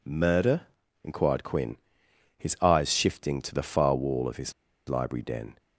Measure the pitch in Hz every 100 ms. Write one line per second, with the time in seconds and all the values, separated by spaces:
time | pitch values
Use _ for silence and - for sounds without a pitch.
0 | 69 76 85 87 120 156 - _ _ _
1 | - - 78 67 - 78 58 - _ _
2 | _ _ _ _ 80 - 92 80 73 -
3 | - - - 69 - 69 69 - 71 67
4 | 69 64 64 58 65 - _ _ - 64
5 | 64 62 58 60 55 58 _